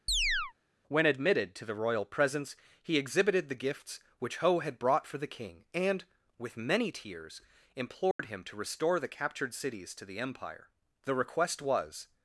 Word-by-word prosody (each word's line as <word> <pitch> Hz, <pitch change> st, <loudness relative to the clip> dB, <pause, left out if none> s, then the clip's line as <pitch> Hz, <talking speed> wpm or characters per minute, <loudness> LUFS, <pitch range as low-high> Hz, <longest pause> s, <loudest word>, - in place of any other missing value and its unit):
When 155 Hz, +2 st, +5 dB
admitted 140 Hz, -, +4 dB
to 120 Hz, -, -10 dB
the 110 Hz, -, -4 dB
royal 110 Hz, -1 st, 0 dB
presence 145 Hz, -1 st, +1 dB, 0.2 s
he 165 Hz, -, 0 dB
exhibited 185 Hz, -, +4 dB
the 135 Hz, -, -4 dB
gifts 135 Hz, +3 st, -4 dB, 0.2 s
which -, -, -4 dB
ho 170 Hz, +2 st, +5 dB
had 150 Hz, -6 st, -5 dB
brought 125 Hz, +2 st, +4 dB
for 145 Hz, -, -8 dB
the 150 Hz, 0 st, -5 dB
king, 95 Hz, -9 st, -12 dB
and, 185 Hz, +2 st, +1 dB, 0.3 s
with 120 Hz, 0 st, -9 dB
many 175 Hz, -, +2 dB
tears, 85 Hz, -, -11 dB, 0.3 s
implored 140 Hz, +8 st, -2 dB
him 100 Hz, -6 st, -10 dB
to -, -, -12 dB
restore 160 Hz, -, +1 dB
the -, -, -4 dB
captured 140 Hz, -4 st, -3 dB
cities 110 Hz, -11 st, -6 dB
to -, -, -13 dB
the 100 Hz, +3 st, -8 dB
empire. 130 Hz, 0 st, -8 dB, 0.3 s
The 135 Hz, 0 st, -1 dB
request 170 Hz, +7 st, +1 dB
was 130 Hz, -, -1 dB
135 Hz, 165 wpm, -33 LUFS, 115-165 Hz, 0.3 s, When